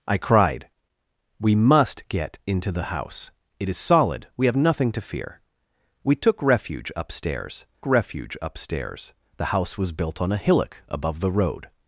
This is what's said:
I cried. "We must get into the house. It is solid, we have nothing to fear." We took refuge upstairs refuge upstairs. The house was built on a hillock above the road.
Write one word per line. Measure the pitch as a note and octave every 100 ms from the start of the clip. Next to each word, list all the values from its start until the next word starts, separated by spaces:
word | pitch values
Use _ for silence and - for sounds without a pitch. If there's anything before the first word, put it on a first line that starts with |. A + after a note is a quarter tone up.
| -
I | G2+
cried. | - A2+ F2+ C2 - _ _ _ _ _ _ _
"We | A2
must | G#2+ A#2 D3+ B2+ - -
get | F#2+ D2+ - -
into | F#2 G2
the | F2
house. | - E2+ - - - _ _ _
It | F#2+
is | F2+
solid, | - E3+ A2 C2+ -
we | - B2+
have |
nothing | C3 D#3+ D#3 B2
to | A2
fear." | - C#2 - - _ _ _ _ _ _
We | C3+
took | C#3+ A3+ A3
refuge | C#3 A#2+ - C2+ A#1
upstairs | - - - E2+ C2 G1+ - - _
refuge | C#3 B2+ - - A1+ -
upstairs. | D#2+ - - D2+ G#1+ G1+ - _ _ _
The | G2
house | G2 F2+ -
was | F#2
built | D#2+ D#2+ -
on | F2+
a | G2+
hillock | - E3 - - _
above | D2 D#2 D#2+
the | F#2+
road. | F#2+ F2+ - - _